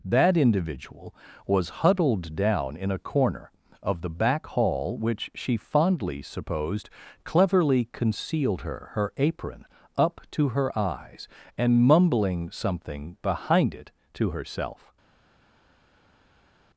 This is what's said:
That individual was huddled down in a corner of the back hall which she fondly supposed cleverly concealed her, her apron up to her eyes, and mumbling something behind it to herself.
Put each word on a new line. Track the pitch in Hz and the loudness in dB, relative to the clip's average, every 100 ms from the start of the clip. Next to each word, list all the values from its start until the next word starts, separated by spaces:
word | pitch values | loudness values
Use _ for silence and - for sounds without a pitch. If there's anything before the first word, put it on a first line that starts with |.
That | 95 120 170 170 | 2 4 4 6
individual | 127 101 80 67 - 73 90 _ - - - | 4 4 -2 -8 -12 -16 -16 _ -20 -16 0
was | 98 87 - | 0 0 2
huddled | 170 185 156 107 80 | 2 4 2 0 -2
down | 78 101 92 67 | 0 0 0 -2
in | 80 95 | -4 -4
a | 95 | -4
corner | - 143 123 76 - _ _ _ | -2 2 2 0 -12 _ _ _
of | - 87 | -4 -4
the | 82 | -6
back | 85 113 151 - | -2 0 0 -4
hall | - 107 69 76 120 | 0 0 0 -4 -4
which | 113 113 - | -4 -4 -8
she | - - 117 | -8 -4 -4
fondly | _ 143 175 170 90 71 | _ 0 2 0 -2 -6
supposed | - - - 82 78 107 - - - - | -8 -10 -6 -4 -2 -4 -8 -20 -20 -18
cleverly | - 165 190 190 151 131 117 | -2 2 4 2 4 2 0
concealed | - 113 107 - 160 131 90 | -2 -2 -2 -6 -2 -2 -2
her, | 82 62 - | -6 -8 -6
her | 107 101 - | -4 -4 0
apron | 151 - 69 - - _ _ - | 0 0 -10 -12 -20 _ _ 0
up | 151 - - | 0 0 -8
to | - 143 | -2 0
her | 120 135 113 | 0 -2 -2
eyes, | 98 69 - - - - - - | -2 -4 -12 -18 -20 -20 -14 -2
and | 120 120 | 4 6
mumbling | 123 160 180 123 98 87 85 | 8 6 6 4 2 0 -6
something | - - 87 - 73 78 90 | -4 -4 -4 -6 -10 -10 -6
behind | 98 90 - 180 135 | -4 -4 2 2 2
it | - - _ _ | -2 -16 _ _
to | - 107 | -4 -4
herself. | 78 67 - 67 - - _ _ _ _ _ _ _ _ _ _ _ _ _ _ _ _ _ _ | -2 -8 -6 -6 -8 -20 _ _ _ _ _ _ _ _ _ _ _ _ _ _ _ _ _ _